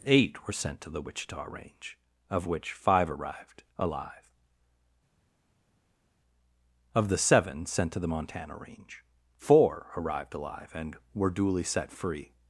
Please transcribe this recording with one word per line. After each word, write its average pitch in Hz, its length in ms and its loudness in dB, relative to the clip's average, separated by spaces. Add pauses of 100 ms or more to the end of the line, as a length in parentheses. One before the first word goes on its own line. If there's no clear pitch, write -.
Eight 135 420 4
were 101 60 -6
sent - 280 -6
to - 80 -12
the 78 120 -4
Wichita - 440 -8
Range, - 520 -14 (340)
of 87 160 0
which 82 260 -4
five 90 380 4
arrived 71 520 -10 (140)
alive. 76 540 -6 (2750)
Of 107 140 2
the 92 100 2
seven 90 480 4
sent 85 260 -2
to - 60 -6
the 85 100 -2
Montana 78 480 -6
Range, - 460 -18 (340)
four 110 600 4
arrived 76 360 -6
alive - 400 -10
and 80 240 -8 (160)
were 98 160 0
duly 92 340 0
set - 280 -4
free. 76 420 -8 (160)